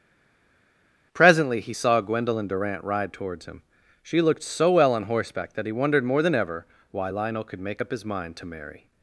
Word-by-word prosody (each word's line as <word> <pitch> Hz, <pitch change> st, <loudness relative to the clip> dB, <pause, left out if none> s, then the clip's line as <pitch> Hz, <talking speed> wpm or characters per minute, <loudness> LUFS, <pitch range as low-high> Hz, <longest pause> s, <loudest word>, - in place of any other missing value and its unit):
Presently 160 Hz, -, +7 dB
he 115 Hz, +4 st, -10 dB
saw 115 Hz, +1 st, +2 dB
Gwendolen 110 Hz, 0 st, -3 dB
Durant 95 Hz, 0 st, -5 dB
ride 100 Hz, -2 st, -3 dB
towards 90 Hz, -4 st, -10 dB
him. -, -, -17 dB, 0.4 s
She 165 Hz, -, 0 dB
looked 160 Hz, -2 st, +2 dB
so 165 Hz, +3 st, +1 dB
well 140 Hz, -8 st, +6 dB
on 110 Hz, -3 st, -3 dB
horseback 105 Hz, -6 st, -5 dB
that 110 Hz, 0 st, -6 dB
he 110 Hz, -, -4 dB
wondered 140 Hz, +2 st, +1 dB
more 135 Hz, +5 st, +1 dB
than 180 Hz, -1 st, +2 dB
ever 85 Hz, -4 st, -3 dB, 0.2 s
why 95 Hz, -1 st, -5 dB
Lionel 110 Hz, +2 st, -5 dB
could -, -, -14 dB
make 100 Hz, +2 st, -6 dB
up -, -, -5 dB
his 125 Hz, -4 st, -7 dB
mind 95 Hz, -6 st, -8 dB
to 95 Hz, -, -14 dB
marry. 80 Hz, -3 st, -15 dB
110 Hz, 195 wpm, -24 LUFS, 95-125 Hz, 0.4 s, Presently